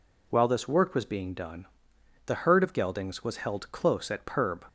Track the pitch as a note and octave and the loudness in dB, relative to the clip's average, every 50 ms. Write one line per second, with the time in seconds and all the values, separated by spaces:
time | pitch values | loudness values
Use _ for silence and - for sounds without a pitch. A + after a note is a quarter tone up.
0 | _ _ _ _ _ _ - A#2 A#2+ A#2+ B2 A#2 - - C#3 F3 F#3+ F#3 - C3+ | _ _ _ _ _ _ 2 2 4 4 2 -2 -2 0 2 2 2 2 0 -4
1 | G#2+ - G#2+ G2 F#2 F#2 F2+ - F2 D#2+ E2+ F2 F#2+ - _ _ _ _ _ _ | -4 -2 -6 -6 -6 -6 -6 -8 -10 -10 -10 -14 -16 -18 _ _ _ _ _ _
2 | _ _ _ _ _ - A#2+ - - E3 F3+ F#3+ F#3 F3+ - B2+ G2 F2+ F#2 G2+ | _ _ _ _ _ -4 -4 0 4 6 6 6 6 2 0 -2 -2 -2 -2 -4
3 | F#2+ F#2+ F#2 - - A2+ G#2 - - A#2 G2+ G2+ - - - - - E3+ A#2+ F2+ | -6 -6 -8 -6 -6 -6 -6 -4 -4 -4 -4 -4 -8 -10 -10 0 2 2 2 2
4 | - - G#2+ - - - - D3+ B2 F#2+ E2+ F2+ - - | -2 -6 -6 -6 -6 -4 0 0 0 0 -2 -6 -10 -20